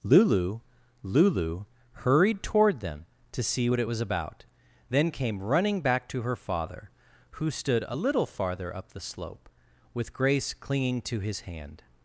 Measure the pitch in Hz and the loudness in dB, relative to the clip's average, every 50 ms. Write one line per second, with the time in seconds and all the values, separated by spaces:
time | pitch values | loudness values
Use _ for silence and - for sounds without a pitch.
0 | - 98 123 185 226 190 117 92 87 90 107 117 - _ _ _ _ _ _ _ | 6 8 8 8 8 8 4 4 2 0 -4 -6 -12 _ _ _ _ _ _ _
1 | - 95 98 139 185 202 147 98 82 82 82 92 101 _ _ _ _ _ _ - | -8 0 4 4 6 6 4 2 0 0 -2 -6 -8 _ _ _ _ _ _ -4
2 | - 127 131 156 185 220 220 190 - - - 214 214 214 175 117 104 85 73 76 | 2 4 4 4 4 2 0 -2 -8 0 2 4 4 4 2 -2 -6 -6 -8 -8
3 | 82 _ _ _ _ _ - - 113 - - 131 120 120 123 120 117 113 120 110 | -14 _ _ _ _ _ -6 -4 -4 -2 -2 0 2 2 2 2 0 -2 -2 -4
4 | 113 98 101 87 80 82 - _ - _ _ _ _ _ _ _ _ _ 127 139 | -2 -2 -2 -2 -2 -6 -10 _ -20 _ _ _ _ _ _ _ _ _ 0 0
5 | 156 170 - - 135 117 107 95 95 107 131 170 196 208 208 190 135 131 123 127 | 0 0 -2 -2 -4 -4 -4 -4 -2 0 2 2 2 0 -2 0 0 0 0 0
6 | - - - 127 110 123 123 - - - 92 85 80 85 90 - - - _ _ | -2 -6 -6 -4 -4 -4 -6 -6 -4 -4 -4 -2 -4 -6 -8 -14 -16 -20 _ _
7 | _ _ _ _ _ _ - - 156 160 - - - - 123 113 - - 120 139 | _ _ _ _ _ _ -8 -4 -4 -4 -4 -4 -2 0 0 0 0 -2 -6 -4
8 | 196 269 294 254 151 - - - 101 92 90 90 92 87 85 92 - _ - 95 | -2 0 0 0 -2 -2 -4 -4 -4 -4 -2 -4 -6 -8 -8 -8 -12 _ -14 -12
9 | - - - - 87 76 - - _ - _ _ _ _ _ _ _ _ _ 120 | -12 -12 -10 -10 -10 -10 -10 -14 _ -20 _ _ _ _ _ _ _ _ _ -6
10 | 117 - - - 127 135 143 139 - - - _ - - 139 139 131 127 123 123 | -6 -6 -2 2 2 4 4 2 0 -4 -10 _ -6 -4 -2 0 0 0 -2 -2
11 | - - 120 107 95 107 101 - - 95 85 80 73 73 80 - _ _ _ _ | -4 -4 -4 -2 -2 -4 -6 -6 -8 -10 -10 -10 -10 -12 -14 -18 _ _ _ _